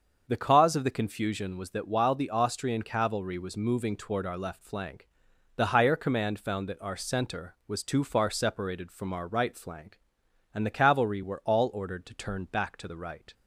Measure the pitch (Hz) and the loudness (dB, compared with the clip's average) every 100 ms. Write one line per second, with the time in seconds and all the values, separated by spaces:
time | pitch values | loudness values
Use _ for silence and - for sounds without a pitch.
0 | _ _ - 117 - 143 165 147 131 - | _ _ -4 -4 6 8 8 4 0 0
1 | 110 - 107 101 98 92 92 104 98 110 | -4 -2 -4 -2 -6 -6 -6 -6 0 4
2 | 120 139 139 113 120 - 131 113 - 113 | 4 2 0 2 2 2 -2 -2 -2 0
3 | 113 107 92 90 90 104 110 123 113 101 | 0 0 -4 -6 -6 -2 0 0 0 -4
4 | - 98 92 87 95 - - 104 90 - | -2 -2 -2 -4 -6 -8 -10 -8 -8 -10
5 | _ _ _ _ _ - 110 123 123 156 | _ _ _ _ _ -2 2 6 4 2
6 | - 120 104 104 - 98 98 95 98 92 | 0 0 0 -4 -4 -4 -6 -8 -8 -8
7 | - 123 - 87 87 _ - 101 - 135 | -2 -2 -2 -6 -12 _ -8 -8 0 0
8 | 143 117 107 - 113 - 95 90 87 - | 2 2 2 0 -2 -2 -6 -6 -10 -8
9 | 95 90 87 113 123 - - 80 78 _ | -6 -6 -4 -2 -2 -4 -14 -14 -16 _
10 | _ _ _ _ _ 107 107 - 135 143 | _ _ _ _ _ -4 -2 4 4 6
11 | 113 101 92 98 - 110 127 104 92 92 | 2 0 -4 -4 2 4 4 0 -6 -8
12 | - - - 98 90 107 95 - 92 85 | -10 -12 -8 -6 -4 -4 -4 -8 -14 -10
13 | 85 78 - _ | -10 -12 -18 _